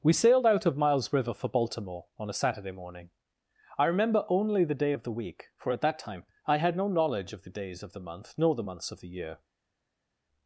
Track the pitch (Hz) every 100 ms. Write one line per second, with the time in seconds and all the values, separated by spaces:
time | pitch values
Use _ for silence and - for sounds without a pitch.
0 | 147 165 233 254 233 202 170 139 147 143
1 | 120 139 120 110 113 123 117 - 98 90
2 | - - 104 - - 107 98 92 90 87
3 | 87 _ _ _ _ _ _ - 151 180
4 | 226 214 - 180 214 208 156 143 147 139
5 | 123 113 101 - - _ - 123 151 156
6 | - 92 - _ - 147 170 170 202 175
7 | 156 110 92 95 - 101 95 90 98 98
8 | 90 85 - - 165 123 101 90 - 107
9 | 90 90 82 82 _ _ _ _ _ _
10 | _ _ _ _